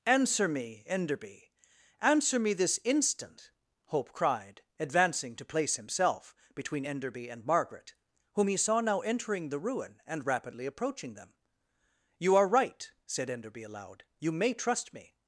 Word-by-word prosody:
"Answer 245 -4 +5
me, 115 -9 -6
Enderby 190 - -4 0.5
answer 290 -3 +5
me 215 -2 +2
this 185 -3 +2
instant," 275 +4 +1 0.3
Hope - - -3
cried, - - -1 0.2
advancing 155 -6 +2
to - - -12
place 155 -2 +1
himself 110 -2 -1 0.2
between 140 0 -5
Enderby 130 -4 -6
and 115 -2 -13
Margaret, 170 - 0 0.4
whom 205 -1 +4
he 195 - +1
saw 220 +5 +4
now 215 -4 +1
entering 215 -8 -3
the 145 0 -4
ruin, 240 - -5
and 155 -3 -7
rapidly 125 -2 -3
approaching 160 - -6
them. 100 -3 -20 0.8
"You 190 +3 +5
are 200 0 +7
right," 265 - +2 0.2
said 130 - -3
Enderby, 115 -2 -9
aloud. 100 -3 -15
"You 160 +2 -1
may 215 +10 +1
trust 240 +1 -2
me." - - -19
175 Hz, 150 wpm, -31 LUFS, -, 0.8 s, are